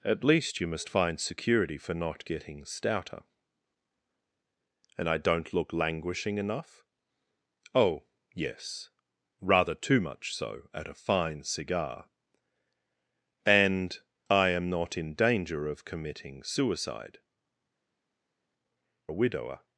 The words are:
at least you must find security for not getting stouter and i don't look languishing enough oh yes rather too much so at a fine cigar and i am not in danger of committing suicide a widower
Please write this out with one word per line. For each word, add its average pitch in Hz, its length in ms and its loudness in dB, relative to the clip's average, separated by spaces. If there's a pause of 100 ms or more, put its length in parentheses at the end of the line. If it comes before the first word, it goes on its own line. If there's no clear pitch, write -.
at 104 200 0
least 151 360 2
you 85 80 0
must 80 220 -6
find 85 300 2
security 90 580 0
for - 160 -8
not 82 320 -4
getting 73 400 -8
stouter - 580 -6 (1700)
and 87 100 -2
i 82 120 2
don't 85 340 0
look 87 180 0
languishing 82 680 -2
enough 104 440 -6 (920)
oh 92 280 4 (300)
yes - 560 -8 (540)
rather 92 300 6
too 131 260 2
much - 360 -6
so 55 360 -8
at - 160 -10
a - 60 -12
fine 82 480 0
cigar 78 680 -6 (1400)
and 95 540 4 (320)
i 98 200 6
am 87 200 0
not 85 280 -2
in 78 180 -6
danger 87 500 0
of 73 180 -6
committing 71 600 -10
suicide 80 760 -4 (1900)
a 78 60 -8
widower 78 480 -2 (160)